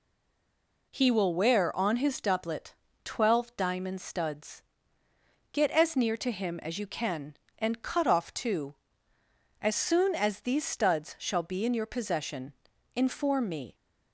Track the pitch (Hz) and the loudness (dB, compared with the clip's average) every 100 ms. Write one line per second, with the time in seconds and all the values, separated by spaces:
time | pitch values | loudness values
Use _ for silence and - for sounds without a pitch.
0 | _ _ _ _ _ _ _ _ _ - | _ _ _ _ _ _ _ _ _ 2
1 | 262 226 190 165 220 233 170 - 196 240 | 4 4 2 2 4 4 2 2 0 2
2 | 285 - 208 185 170 156 - _ _ _ | 0 0 -2 -2 -2 -8 -8 _ _ _
3 | - - 214 233 233 - 185 185 185 190 | -10 2 4 4 0 -4 -2 -2 -4 -6
4 | - - 160 147 - - _ _ _ _ | -6 -4 -2 -4 -12 -20 _ _ _ _
5 | _ _ _ _ _ - 294 294 320 269 | _ _ _ _ _ 0 2 4 4 2
6 | 226 226 254 190 185 170 160 165 202 - | 0 0 -4 -2 -4 -4 -6 -6 -8 -4
7 | 226 156 143 - _ _ 220 226 - 349 | -4 -4 -8 -14 _ _ -4 -4 -2 0
8 | 294 170 - - 240 180 143 - _ _ | 4 2 0 -6 -2 -2 -4 -10 _ _
9 | _ _ _ _ _ _ 214 - - 339 | _ _ _ _ _ _ -4 -2 0 2
10 | 381 262 214 196 - 277 - - 202 160 | 2 2 0 -2 -2 -2 -2 0 2 2
11 | 151 - - 180 170 185 233 240 220 254 | -2 -10 -2 -2 -2 -2 0 -2 -2 -6
12 | 208 165 - 135 131 _ _ _ _ - | -2 -2 -2 -8 -10 _ _ _ _ 0
13 | 254 - 285 277 220 156 117 _ _ _ | 0 0 0 0 0 -4 -8 _ _ _
14 | _ | _